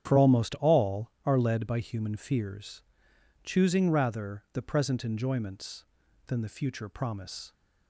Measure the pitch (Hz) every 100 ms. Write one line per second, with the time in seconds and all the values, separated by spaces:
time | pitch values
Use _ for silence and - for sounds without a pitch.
0 | - 135 135 123 110 - 147 160 101 98
1 | 113 _ 147 135 117 113 113 117 - 117
2 | 107 107 - 127 101 101 - - _ _
3 | _ _ _ _ - 185 185 185 185 156
4 | 127 110 101 101 _ 131 - 151 131 127
5 | 117 110 131 131 101 95 - - _ _
6 | _ _ - 123 107 - 139 - 104 -
7 | 127 101 92 - - _ _ _